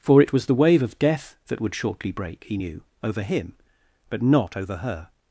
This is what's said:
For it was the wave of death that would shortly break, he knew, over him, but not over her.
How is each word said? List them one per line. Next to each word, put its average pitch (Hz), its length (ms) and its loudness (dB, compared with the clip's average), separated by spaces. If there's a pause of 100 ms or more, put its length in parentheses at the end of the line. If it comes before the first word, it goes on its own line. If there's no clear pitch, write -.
For 139 200 6
it - 120 2
was 131 140 0
the 135 80 2
wave 156 260 4
of 120 160 -6
death 151 380 -2 (120)
that - 140 -6
would 107 140 -4
shortly 95 360 -6
break, 92 360 -10
he 104 100 -6
knew, 87 280 -8 (200)
over 110 180 -4
him, 101 320 -6 (560)
but 113 140 -4
not 123 340 2
over 95 220 -6
her. 85 320 -8 (220)